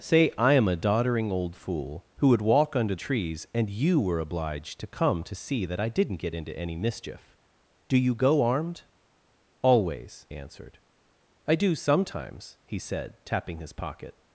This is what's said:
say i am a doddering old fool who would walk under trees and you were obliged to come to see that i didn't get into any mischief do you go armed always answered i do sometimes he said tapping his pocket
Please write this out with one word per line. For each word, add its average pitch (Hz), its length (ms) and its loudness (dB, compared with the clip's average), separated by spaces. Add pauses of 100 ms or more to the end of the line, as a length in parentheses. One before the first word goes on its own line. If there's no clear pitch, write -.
say 160 340 4
i 127 180 4
am 123 140 6
a 90 80 2
doddering 110 560 0
old 90 240 -2
fool 78 520 -6 (100)
who 139 120 4
would 117 120 6
walk 127 340 2
under 110 200 2
trees 87 600 -4
and 113 160 0
you 139 320 2
were 87 180 0
obliged 78 600 -6
to - 60 -8
come 101 380 -2
to - 100 -10
see 113 300 -4
that 87 160 -4
i 113 80 -2
didn't 117 300 0
get 80 160 -4
into 80 240 -8
any 85 180 -6
mischief - 640 -6 (500)
do 131 80 0
you 127 180 2
go 131 280 2
armed 151 420 -2 (760)
always 92 680 2
answered 69 500 -14 (720)
i 160 80 4
do 180 180 2
sometimes 143 880 -2
he 104 140 -6
said - 480 -8
tapping 90 340 -4
his 78 120 -10
pocket - 420 -10 (220)